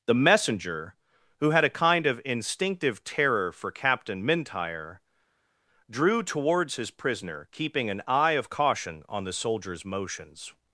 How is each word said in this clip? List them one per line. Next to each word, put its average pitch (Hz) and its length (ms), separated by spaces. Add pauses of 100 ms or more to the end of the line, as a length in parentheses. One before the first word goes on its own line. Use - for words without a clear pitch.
The 117 80
messenger, 107 800 (440)
who 151 100
had 160 140
a 143 60
kind 170 360
of 120 180
instinctive 135 800
terror 113 480
for 95 200
Captain 120 520
M'Intyre, 90 760 (880)
drew 185 320
towards 160 540
his 113 120
prisoner, 90 640
keeping 143 400
an 98 160
eye 147 260
of 135 160
caution 104 580
on 101 180
the 92 80
soldier's 95 520
motions. 95 680 (180)